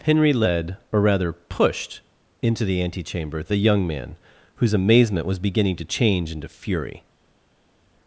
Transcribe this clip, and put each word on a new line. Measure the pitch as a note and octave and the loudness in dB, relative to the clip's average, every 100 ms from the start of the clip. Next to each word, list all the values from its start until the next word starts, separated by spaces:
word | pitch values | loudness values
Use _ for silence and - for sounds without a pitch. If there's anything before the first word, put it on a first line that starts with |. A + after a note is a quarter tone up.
Henry | - D#3 D3+ | 2 4 4
led | C3 G2+ E2+ E2 F#2 _ | 4 2 0 -2 -10 _
or | G#2+ | 2
rather | G#2 G2 F2 | 4 2 0
pushed | - _ - G#3+ - - - _ _ _ _ | -4 _ 0 0 0 -12 -16 _ _ _ _
into | A#2 A2+ | -2 -2
the | G2+ F#2 | -2 -2
antechamber | F2+ F#2 E2+ F2 D#2 D#2 | -2 -6 -8 -8 -6 -8
the | D#2 G2+ | -4 0
young | G#2+ G#2 | 2 2
man, | F2+ D2 B1+ D#2 _ _ _ | 0 -4 -8 -16 _ _ _
whose | - A#2 | -2 0
amazement | G2+ F#2+ A#2 A2+ F#2+ D#2 | 2 4 6 4 0 -4
was | F#2 | -4
beginning | G2 G2 G2 F2 | -2 0 -2 -2
to | |
change | D#2+ - A#2 F#2 D#2+ | -8 -2 0 0 -4
into | D#2+ D2 | -8 -12
fury. | - - F2 A#1 - _ _ _ _ _ _ _ _ _ _ | -12 -6 -6 -6 -12 _ _ _ _ _ _ _ _ _ _